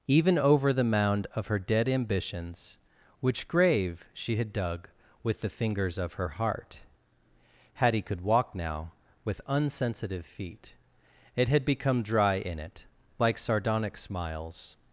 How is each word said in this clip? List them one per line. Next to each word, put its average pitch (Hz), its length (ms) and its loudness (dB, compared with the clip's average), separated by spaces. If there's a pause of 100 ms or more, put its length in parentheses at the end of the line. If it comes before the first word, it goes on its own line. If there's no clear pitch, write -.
Even 165 300 4
over 139 360 4
the 123 100 2
mound 104 520 2
of 110 120 -4
her 107 120 0
dead 110 280 2
ambitions, 101 880 -4 (420)
which - 280 -2
grave 123 640 2
she - 220 -4
had 107 200 -2
dug 87 360 -4 (340)
with 113 180 -2
the 104 80 -4
fingers 98 500 -2
of 90 140 -4
her 90 160 -4
heart, - 520 -6 (960)
Hattie 113 280 2
could 90 180 -6
walk 110 340 2
now 82 380 -4 (320)
with 104 220 -4
unsensitive 120 760 -2
feet. - 500 -12 (600)
It 123 140 2
had 139 160 2
become 131 380 2
dry 104 320 4
in 87 240 -4
it - 280 -14 (320)
like 117 180 2
sardonic 110 600 0
smiles. 82 800 -8 (160)